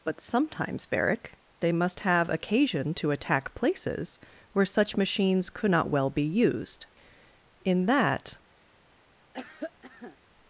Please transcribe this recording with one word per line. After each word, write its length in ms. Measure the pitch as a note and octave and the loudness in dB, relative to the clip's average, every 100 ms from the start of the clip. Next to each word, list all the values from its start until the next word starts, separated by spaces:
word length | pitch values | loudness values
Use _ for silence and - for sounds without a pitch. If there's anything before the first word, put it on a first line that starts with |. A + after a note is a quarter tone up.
But 180 | - D3+ | -6 -4
sometimes, 640 | - A#3+ D#4 - - - | -2 0 0 -4 -4 -4
Beric, 480 | - - F#2 A3+ - - _ _ | -2 0 2 0 -6 -20 _ _
they 120 | E3+ | 0
must 300 | E3+ F3+ - | 2 0 0
have 280 | G3 F3 E3+ | 2 2 2
occasion 640 | E3 - G#3+ C#4+ D#3 C3 | -2 0 2 2 0 -2
to 160 | F3 D3+ | -2 -2
attack 420 | C#3+ - C#3+ - | -2 0 -2 -2
places 680 | - C4 F#4+ - - - - - - - | -2 -2 -2 -6 -6 -8 -10 -16 -20 -4
where 120 | G3 | 0
such 320 | F#3+ - G#3 - | 2 2 2 0
machines 520 | G3 - F#3+ F#3 F3+ | 0 2 2 2 0
could 220 | - G#3+ | -2 0
not 200 | F3 - | 2 2
well 200 | C#3+ C3+ | 0 0
be 140 | C#3+ | 0
used." 640 | D3+ F#3+ G3+ A2+ - - - - - - - _ _ _ | 0 2 2 2 -6 -12 -16 -20 -20 -20 -20 _ _ _
"In 220 | F#3+ F3+ F#3 | 0 2 2
that 500 | C#4 E3 C3+ - - _ _ _ _ _ _ _ _ _ - B3+ - D#4+ _ B3+ - A3+ - _ _ | 2 2 0 -6 -16 _ _ _ _ _ _ _ _ _ -16 -16 -12 -12 _ -20 -18 -20 -20 _ _